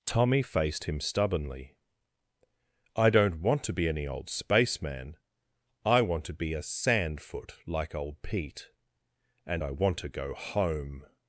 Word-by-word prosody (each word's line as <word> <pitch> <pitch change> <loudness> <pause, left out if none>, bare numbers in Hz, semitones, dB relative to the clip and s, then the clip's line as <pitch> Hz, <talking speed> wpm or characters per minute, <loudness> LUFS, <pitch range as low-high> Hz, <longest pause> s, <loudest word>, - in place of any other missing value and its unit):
Tommy 125 +3 +4
faced 80 - -1
him 75 - -3
stubbornly. 75 -6 -2 1.2
"I 110 0 +7
don't 100 -7 +5
want 135 - +2
to - - -2
be 85 -3 +1
any 75 -2 -2
old 70 - -8
spaceman. 70 +2 +1 0.7
I 120 +3 +7
want 85 -8 -1
to - - -7
be 80 +1 -4
a 75 - -4
sandfoot 75 -2 -1
like 80 -1 -4
old 75 0 -7
Pete. - - -6 0.7
And 85 -3 -2
I 70 -3 -4
want 90 +5 +1
to - - -6
go - - -6
home." 75 -7 -3
80 Hz, 145 wpm, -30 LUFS, 75-100 Hz, 1.2 s, I